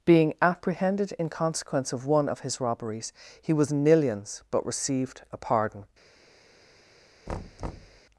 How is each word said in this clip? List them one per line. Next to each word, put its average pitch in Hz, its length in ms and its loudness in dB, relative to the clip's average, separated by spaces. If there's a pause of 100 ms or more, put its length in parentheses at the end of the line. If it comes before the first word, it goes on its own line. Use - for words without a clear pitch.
Being 160 380 6
apprehended 190 720 -2
in 165 160 -4
consequence 160 640 -4
of 131 140 -6
one 147 200 4
of - 160 -4
his 131 200 -8
robberies, 117 500 -4 (300)
he - 100 -4
was 147 220 2
nillions, 143 760 2
but 110 160 0
received - 580 -4 (100)
a 123 40 -14
pardon. 107 520 -2 (2250)